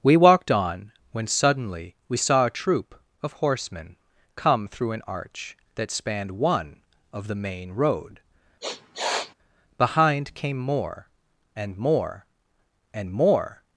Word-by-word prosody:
We 145 +4 +9
walked 180 +1 +9
on, 100 +1 0 0.2
when 115 -1 -5
suddenly 110 -10 +1
we 120 - -1
saw 130 0 +5
a - - +1
troop - - -2 0.3
of - - -6
horsemen - - -3 0.4
come 105 - +2
through 115 +2 -4
an 110 - -8
arch - - -9 0.2
that - - -5
spanned 100 -3 -4
one 80 -5 -1 0.4
of 105 0 -9
the 105 - -5
main 90 -2 -8
road; 145 +8 -1 1.6
behind 145 +3 +3
came 140 -3 -4
more, 135 +2 -4 0.5
and 100 -3 -8
more, 145 +9 -1 0.7
and 100 -4 -8
more. - - +2
110 Hz, 125 wpm, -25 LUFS, 100-140 Hz, 1.6 s, We